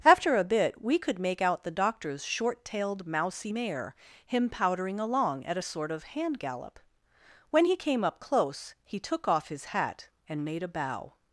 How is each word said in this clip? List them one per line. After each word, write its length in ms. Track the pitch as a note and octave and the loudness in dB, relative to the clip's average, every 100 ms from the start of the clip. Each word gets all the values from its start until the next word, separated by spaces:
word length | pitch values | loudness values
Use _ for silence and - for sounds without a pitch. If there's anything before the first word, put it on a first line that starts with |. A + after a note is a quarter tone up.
After 320 | D4+ F4+ F4 | 10 8 6
a 80 | A#3+ | 2
bit 380 | F3+ A3+ E3 - | 4 4 2 0
we 160 | A3 E4 | 0 0
could 220 | - F#3 | 0 -2
make 220 | F#3 F#3 | -2 2
out 220 | F3+ F3 | 2 0
the 80 | F3 | -4
doctor's 540 | E3 G3+ A3+ D3+ C#3+ | 0 0 0 -6 -6
short 400 | - - A3+ A#3+ | -6 -2 -2 -2
tailed, 400 | - G#3+ G3+ G3 | -8 -4 -4 -4
mousy 480 | E3+ D#3+ F3 - G#3+ | -2 0 0 -4 -8
mare 440 | A3 A#3 C#3 G#2 - - - | -4 -4 -4 -6 -12 -20 -20
him 240 | _ B3 A#3+ | _ 0 0
powdering 520 | - F#3 F3+ F#3 G3 | 2 0 0 -4 -4
along 440 | A3 B3+ G#3+ C3+ | -2 0 0 -2
at 140 | C3 F3 | -4 -4
a 40 | |
sort 280 | F3 E3+ D3+ | -4 -6 -4
of 140 | D#3+ | -6
hand 340 | - D4 E4 C#4 | -8 -6 -4 -4
gallop. 400 | C#3 B2 - - _ _ _ _ - - _ | -6 -8 -12 -18 _ _ _ _ -20 -20 _
When 140 | D4+ | 4
he 140 | F4 F#4 | 4 2
came 280 | D#4 B3+ | 0 0
up 160 | F#3 - | 0 -2
close, 540 | - B3+ C#3+ D3 - - | 0 2 2 -2 -16 -20
he 140 | _ G3+ | _ -10
took 300 | - E4 - | -4 -4 2
off 220 | D#3+ - | 0 0
his 160 | C#3+ - | -12 -4
hat 420 | G#3 C#3+ - - _ - | -2 -2 -4 -20 _ -8
and 160 | D3+ | -6
made 180 | D3+ D#3+ | -4 -4
a 60 | F3+ | -6
bow. 460 | E3+ C3+ A#2 - _ _ | -4 -4 -6 -10 _ _